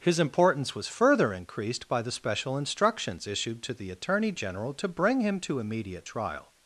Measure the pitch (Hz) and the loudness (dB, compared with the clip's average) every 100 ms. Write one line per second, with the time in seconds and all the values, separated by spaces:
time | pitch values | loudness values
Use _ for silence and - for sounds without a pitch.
0 | 175 165 151 - 180 143 127 - - - | 4 4 2 6 6 6 -2 -4 -10 4
1 | 254 277 131 92 87 - 107 123 - 123 | 6 6 4 0 -6 -4 -4 -4 -2 -2
2 | 120 - 120 104 135 135 143 - 208 226 | -2 -4 -2 -2 -2 -4 -4 2 2 2
3 | - 87 104 101 117 113 - 117 95 92 | -6 -6 -6 -4 -4 -6 -8 -8 -8 -8
4 | - 196 220 175 98 92 117 143 202 170 | -2 0 0 -2 -6 -4 -6 -4 -6 2
5 | 190 262 208 196 - 139 107 113 98 87 | 2 4 2 0 -2 -2 -2 -4 -6 -10
6 | - 120 101 71 69 _ | -8 -4 -4 -6 -12 _